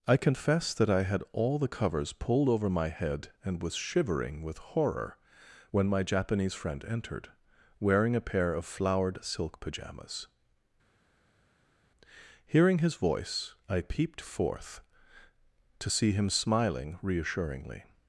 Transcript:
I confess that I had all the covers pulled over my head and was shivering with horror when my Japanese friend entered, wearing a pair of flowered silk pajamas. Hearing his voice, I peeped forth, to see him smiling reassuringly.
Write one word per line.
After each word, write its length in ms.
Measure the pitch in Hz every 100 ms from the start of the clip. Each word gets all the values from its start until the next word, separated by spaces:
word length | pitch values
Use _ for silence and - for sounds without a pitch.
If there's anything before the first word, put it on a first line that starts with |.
| -
I 100 | 131
confess 560 | - 131 - 165 -
that 160 | - 107
I 140 | 95
had 200 | 92 98 -
all 280 | - 120 147
the 80 | 139
covers 440 | - 98 76 73
pulled 380 | - - 127 139
over 200 | 113 104
my 200 | 87 80
head 420 | 78 80 73 - _
and 180 | 98 87
was 140 | 87
shivering 680 | - - 175 131 73 60 76
with 160 | 80 -
horror 600 | - 160 139 62 55 - _ - - - -
when 180 | 101 98
my 160 | 98
Japanese 500 | 92 95 95 101 95
friend 320 | - - 69
entered, 460 | - 113 - - - _ _ _ _ _
wearing 340 | 101 98 113
a 120 | 120 -
pair 260 | 98 87
of 140 | 82 -
flowered 580 | - 95 95 92 92
silk 360 | - - 82 -
pajamas. 640 | 80 - - - - - - _ _ _ _ _ _ _ _ _ _ _ _ _ _ _ _ _ - - - - _
Hearing 340 | 151 180 180
his 160 | 170 -
voice, 580 | 87 60 - - - - -
I 120 | 92
peeped 380 | - - 165 -
forth, 600 | - - 80 50 - - _ _ _ - - _ _ _ _ _
to 100 | -
see 240 | - 110
him 180 | 101 98
smiling 680 | - - 110 113 65 71 87
reassuringly. 800 | 98 87 - - 80 67 71 55 - _